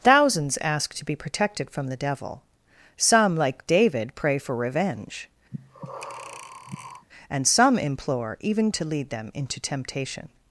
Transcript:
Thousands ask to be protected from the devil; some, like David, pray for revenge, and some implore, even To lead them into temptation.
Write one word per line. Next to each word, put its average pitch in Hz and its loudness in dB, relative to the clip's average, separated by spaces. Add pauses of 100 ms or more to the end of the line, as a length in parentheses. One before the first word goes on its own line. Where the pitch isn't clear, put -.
Thousands 247 6
ask 151 -4
to - -10
be 151 -4
protected 151 -4
from 135 -6
the 131 -8
devil; - -6 (560)
some, 214 6
like 143 0
David, 147 4
pray 139 0
for - -4
revenge, 127 -4 (2000)
and 135 -2
some 240 6
implore, 127 -4
even 214 0
To - -4
lead 151 -4
them 110 -10
into 139 -6
temptation. - -8 (220)